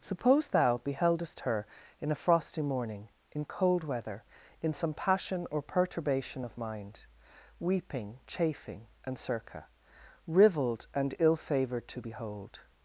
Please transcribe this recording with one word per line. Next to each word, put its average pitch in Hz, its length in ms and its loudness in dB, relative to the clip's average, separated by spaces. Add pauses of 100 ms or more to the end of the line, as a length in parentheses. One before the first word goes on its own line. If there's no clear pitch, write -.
Suppose 269 440 4
thou 131 300 4
beheldest 170 640 0
her 110 260 0 (320)
in 147 120 -2
a 147 40 2
frosty 165 480 2
morning, 117 480 -4 (220)
in 151 120 -4
cold 180 380 0
weather, 117 400 -6 (360)
in 156 140 0
some 156 220 0
passion 185 560 0
or 151 100 -2
perturbation 143 800 -2
of 123 160 -8
mind, 107 520 -8 (500)
weeping, 139 680 -2
chafing, 113 600 -4 (140)
and 131 140 -4
circa, - 500 -4 (600)
rivelled 160 680 4
and 139 240 -2
ill 160 180 6
favoured 127 520 -2
to - 140 -8
behold. 107 680 -10 (180)